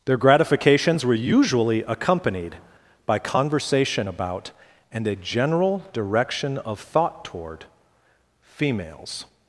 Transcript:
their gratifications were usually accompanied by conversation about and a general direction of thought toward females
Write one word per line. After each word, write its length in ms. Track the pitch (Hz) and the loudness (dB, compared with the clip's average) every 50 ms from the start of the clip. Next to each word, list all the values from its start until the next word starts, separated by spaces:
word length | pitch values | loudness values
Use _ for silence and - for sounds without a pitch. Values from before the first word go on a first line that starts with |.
| _ | _
their 120 | - 131 | 0 0
gratifications 880 | 117 131 135 139 151 160 - 147 139 - 147 143 143 - 170 160 156 127 | 4 6 6 6 6 6 2 2 4 6 6 6 6 4 0 0 0 2
were 80 | 123 | 0
usually 720 | 120 113 120 156 214 262 285 190 139 120 110 117 113 110 | 0 2 2 2 2 2 2 2 2 0 2 2 0 -2
accompanied 720 | - - 113 - - - 185 170 - - 95 92 87 85 80 - - _ _ _ _ _ _ _ _ | -2 -4 -6 -2 0 0 0 2 0 -4 -4 -4 -8 -10 -12 -16 -20 _ _ _ _ _ _ _ _
by 120 | - 107 104 | -2 -2 -2
conversation 920 | - - - 127 139 151 151 143 - - 143 135 135 - - - 107 | -2 -2 0 0 0 2 -2 -2 0 0 0 0 0 0 -2 -4 -4
about 440 | 98 90 90 92 90 90 98 - - - _ - _ _ _ _ _ | -6 -6 -6 -6 -6 -6 -8 -10 -14 -20 _ -20 _ _ _ _ _
and 140 | - 117 113 | -10 -6 -4
a 100 | 107 101 | -4 -4
general 680 | 95 90 - - 117 127 151 165 170 185 190 196 190 165 - - | -4 -8 -4 -2 0 0 0 0 0 0 0 -2 -4 -8 -8 -8
direction 640 | 117 104 98 104 113 127 - - - - 139 135 131 | -6 -4 0 0 0 0 0 -4 -6 -6 -6 -6 -6
of 200 | - 110 107 - | -6 -8 -10 -10
thought 440 | - - - 151 170 165 - - - | -12 0 0 0 0 0 -4 -12 -18
toward 400 | - - 90 82 80 80 78 - - _ _ _ _ _ _ _ _ _ _ _ _ _ _ | -14 -12 -12 -12 -12 -14 -16 -18 -20 _ _ _ _ _ _ _ _ _ _ _ _ _ _
females 840 | _ _ _ - 151 143 123 101 87 80 78 64 - - - - - _ _ _ _ | _ _ _ -2 -2 -2 0 -2 -6 -10 -14 -18 -16 -14 -14 -14 -16 _ _ _ _